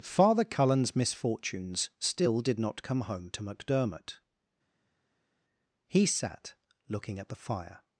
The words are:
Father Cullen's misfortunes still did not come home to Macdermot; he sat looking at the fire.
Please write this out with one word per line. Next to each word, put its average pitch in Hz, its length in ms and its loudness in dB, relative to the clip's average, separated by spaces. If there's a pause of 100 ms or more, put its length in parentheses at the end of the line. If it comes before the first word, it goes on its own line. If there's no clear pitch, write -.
Father 214 420 6
Cullen's 135 520 2
misfortunes 95 1040 -2
still 120 420 0
did 120 160 0
not 107 240 -4
come 131 200 -2
home 92 280 -6
to - 140 -10
Macdermot; 104 760 -4 (1700)
he 196 180 4
sat - 480 -6 (340)
looking 104 300 -6
at 98 100 -12
the - 80 -12
fire. 95 460 -8 (180)